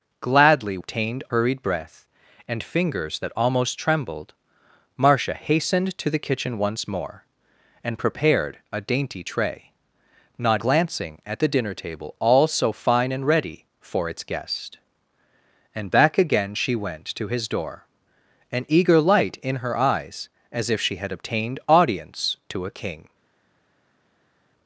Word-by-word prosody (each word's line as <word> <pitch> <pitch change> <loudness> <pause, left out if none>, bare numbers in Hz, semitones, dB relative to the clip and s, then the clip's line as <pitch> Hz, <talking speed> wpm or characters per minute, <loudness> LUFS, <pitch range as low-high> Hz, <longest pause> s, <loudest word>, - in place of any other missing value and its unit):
Gladly, 130 -7 +5
obtained 115 +8 -4
hurried 125 +2 +1
breath 85 -4 -5 0.4
and 115 -2 -4
fingers 165 - -2
that - - -6
almost 125 +2 +1
trembled, 140 - -2 0.6
Marcia 140 -1 +4
hastened 180 +4 0
to 150 - -1
the 155 - 0
kitchen 130 -5 -3
once 105 +2 -2
more - - -7 0.6
and 120 -2 -4
prepared 155 +1 +1
a 105 -1 -4
dainty 125 -4 -3
tray, - - -4 0.6
not 110 -3 +1
glancing 130 - 0
at 105 +2 -7
the 155 - +3
dinner 120 -8 -1
table 80 -4 -10
all 130 +6 +6
so 155 -8 0
fine 120 +3 +1
and 135 +1 -4
ready 155 0 0
for - - -4
its - - -9
guest, - - -6 0.9
and 105 -4 -7
back 155 +4 +6
again 105 - +2
she 125 +2 0
went 90 -7 -7
to 110 -1 -5
his 120 -2 -2
door, - - -6 0.6
an 125 +1 -3
eager 165 +1 +6
light 195 +6 +3
in 130 0 -4
her 125 -2 -4
eyes, - - -1 0.2
as - - -3
if - - 0
she - - 0
had 100 0 -6
obtained 115 - -4
audience 170 +2 +4
to - - -6
a - - -7
king. - - -10
125 Hz, 140 wpm, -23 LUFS, 110-150 Hz, 0.9 s, all